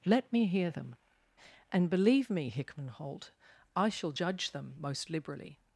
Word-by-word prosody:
"Let 240 +6 +3
me 235 -2 +5
hear 180 -2 +1
them; 120 - -10 0.8
and 180 -2 +4
believe 230 +8 +5
me, 160 -10 -1
Hickman 140 +2 -7
Holt, 120 -5 -11 0.5
I 195 +4 +4
shall 175 -6 -4
judge 180 +5 -1
them 140 -1 -11
most 140 -1 -5
liberally." 150 -2 -7
175 Hz, 155 wpm, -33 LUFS, 145-200 Hz, 0.8 s, me